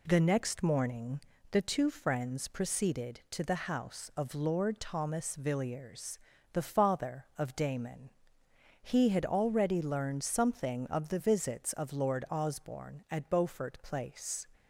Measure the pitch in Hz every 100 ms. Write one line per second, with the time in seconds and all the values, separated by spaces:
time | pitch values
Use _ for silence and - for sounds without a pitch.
0 | - 170 165 208 - - 170 143 127 120
1 | 117 143 - _ - 202 - - 294 -
2 | 165 127 123 131 - - 185 - 190 139
3 | 120 117 _ - 170 180 - 143 123 -
4 | - - 135 147 151 170 202 220 - 165
5 | 151 160 - - 139 143 127 123 123 -
6 | - - - - _ 175 - - 202 190
7 | 127 127 - - 143 - 147 131 120 123
8 | 131 _ - _ _ _ - _ - 247
9 | 247 190 - 190 226 220 190 180 151 143
10 | 139 139 - - 240 240 127 123 127 156
11 | 151 185 220 214 139 117 - - 147 143
12 | 135 131 127 156 156 143 - 135 127 143
13 | _ 160 143 175 175 - 127 - - 143
14 | 120 - - - - -